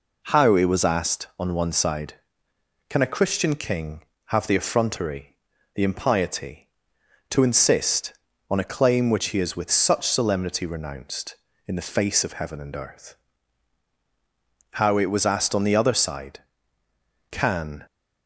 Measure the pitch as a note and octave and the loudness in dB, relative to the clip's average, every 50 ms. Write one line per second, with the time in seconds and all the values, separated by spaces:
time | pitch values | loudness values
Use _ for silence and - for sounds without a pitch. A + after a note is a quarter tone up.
0 | _ _ _ _ _ - - D3+ C#3 A#2+ G2+ F2+ F#2 F2+ F#2 F#2 - F2 E2 E2+ | _ _ _ _ _ 2 4 6 6 6 6 6 6 4 2 2 2 2 2 0
1 | E2 - - - - - _ - F2+ F2+ F2 E2+ E2+ E2+ D#2+ - - E2+ D#2 D2+ | -2 -4 -6 -6 -8 -16 _ -6 -4 -2 0 0 -2 0 0 0 0 0 -2 -4
2 | D2+ D2 - _ _ _ _ _ _ _ _ _ _ _ _ _ _ _ - C#3 | -8 -10 -14 _ _ _ _ _ _ _ _ _ _ _ _ _ _ _ 0 0
3 | C3 - - - G3 - - - - D#3+ D3 D3 - - G2+ E2 D#2+ D#2 D#2 D#2 | 0 2 2 0 0 0 0 -2 0 -2 -2 -2 -2 -4 -4 -4 -4 -8 -10 -14
4 | _ _ _ _ _ - - A2 - - G2 F#2 - - - A#2+ A2+ A2 - - | _ _ _ _ _ 0 0 0 2 2 0 0 0 0 0 2 2 0 -2 -4
5 | F#2 D#2 C#2+ C#2 - _ _ _ _ _ _ _ _ _ _ - G2 G2 F#2+ - | -6 -6 -6 -8 -12 _ _ _ _ _ _ _ _ _ _ 0 0 0 0 0
6 | - C3+ A#2 G2 F2+ D#2+ - - - C#2 C#2+ - _ _ _ _ _ _ _ _ | 0 2 2 2 2 -2 -4 -10 -10 -12 -14 -18 _ _ _ _ _ _ _ _
7 | _ _ _ _ _ _ - C#3 C3 B2 A2+ - - - B2 D2+ - - - - | _ _ _ _ _ _ 2 4 4 4 4 4 4 4 4 2 2 -2 -2 -4
8 | - - - _ _ _ _ _ _ _ G2 G2 F#2+ - - - C3+ B2 B2 B2 | -4 -8 -16 _ _ _ _ _ _ _ -2 -2 -2 -4 0 2 4 4 4 4
9 | B2 A#2 A2 G2 - - - G2+ F2+ E2+ - E2+ E2+ - - - - - - - | 2 2 0 0 -2 -2 -2 -2 -2 -2 -4 -8 -4 -2 0 0 2 2 0 0
10 | - - - - A#2+ G#2+ G2 F#2 F#2 F2+ - - F#2 E2 E2+ D#2+ D#2 D2 C#2+ C2 | 0 -2 -2 0 0 0 0 0 -2 -4 -4 -6 -6 -6 -6 -6 -8 -8 -10 -12
11 | C2 - - - - - - _ _ _ _ _ _ - F#2+ F2 - - - A2 | -12 -12 -12 -12 -12 -14 -18 _ _ _ _ _ _ -6 -6 -6 -6 -2 0 0
12 | G2+ G2+ - - - E2 - - F2 D#2+ D#2 D2 C#2+ C#2+ C#2+ C#2+ C2+ C2 - - | 0 2 0 -2 -2 -2 -6 -8 -8 -8 -6 -10 -10 -10 -10 -10 -10 -12 -16 -20
13 | - - - _ _ _ _ _ _ _ _ _ _ _ _ _ _ _ _ _ | -20 -20 -20 _ _ _ _ _ _ _ _ _ _ _ _ _ _ _ _ _
14 | _ _ _ _ _ _ _ _ _ _ _ _ _ _ - - G#2+ G#2 G#2 G2+ | _ _ _ _ _ _ _ _ _ _ _ _ _ _ -2 0 2 2 4 2
15 | G2+ F2+ G2+ G#2 - G#2 G2 G#2+ - - - G#2 G2+ G#2 G#2 G#2+ A2+ C3 - - | 2 2 0 0 0 0 0 0 -2 0 0 0 2 4 2 4 4 2 2 0
16 | - - D2 C#2 C#2 C2+ - - _ _ _ _ _ _ _ _ _ _ _ _ | -2 -2 -4 -10 -12 -14 -18 -20 _ _ _ _ _ _ _ _ _ _ _ _
17 | _ _ _ _ _ _ - - - A#2+ G2 E2+ D#2+ D2+ D2 D2 - _ _ _ | _ _ _ _ _ _ -4 0 0 0 0 -2 -4 -6 -10 -12 -16 _ _ _
18 | _ _ _ _ _ | _ _ _ _ _